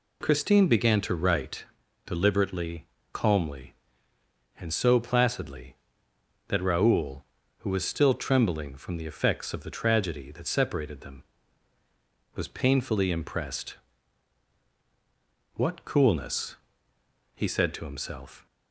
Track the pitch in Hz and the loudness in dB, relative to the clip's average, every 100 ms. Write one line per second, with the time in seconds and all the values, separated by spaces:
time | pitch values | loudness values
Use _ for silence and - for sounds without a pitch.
0 | _ _ - 147 - 202 185 110 117 107 | _ _ 0 0 4 4 6 4 4 2
1 | - 87 90 82 65 - - _ _ _ | 2 0 2 2 -2 -12 -16 _ _ _
2 | - 87 101 98 95 90 85 85 - _ | -8 2 2 2 -2 -2 -6 -8 -14 _
3 | _ - 107 101 78 69 65 _ _ _ | _ -2 2 2 0 -6 -14 _ _ _
4 | _ _ _ _ _ - 87 - 123 123 | _ _ _ _ _ -12 -8 0 2 2
5 | 113 123 123 - 73 67 65 _ _ _ | 2 2 2 0 -10 -10 -16 _ _ _
6 | _ _ _ _ _ 95 92 87 110 95 | _ _ _ _ _ -2 0 2 4 2
7 | 71 65 _ _ _ _ 101 95 - - | 0 -10 _ _ _ _ -4 -2 -4 2
8 | 143 127 - 131 104 78 71 69 - 85 | 2 2 2 2 4 0 -8 -10 -8 -6
9 | 80 - 117 90 - - - - 113 113 | -6 0 0 0 -6 -8 -8 -2 2 2
10 | 92 73 69 73 - - 127 85 73 71 | 0 -8 -10 -12 -4 -2 -2 -2 -6 -10
11 | 71 69 _ _ _ _ _ _ _ _ | -14 -16 _ _ _ _ _ _ _ _
12 | _ _ _ - 87 - 131 135 117 104 | _ _ _ -10 -8 0 2 2 2 0
13 | 95 85 73 87 71 - - - _ _ | 2 0 -2 -6 -4 -8 -10 -16 _ _
14 | _ _ _ _ _ _ _ _ _ _ | _ _ _ _ _ _ _ _ _ _
15 | _ _ _ _ _ - 139 180 - 143 | _ _ _ _ _ -2 -2 -2 -2 4
16 | 131 78 60 - - - _ _ _ _ | 4 4 -2 -8 -8 -14 _ _ _ _
17 | _ _ _ _ 101 - 85 - 76 69 | _ _ _ _ -2 0 0 -2 -10 -10
18 | - 69 67 - _ _ _ | -10 -10 -12 -20 _ _ _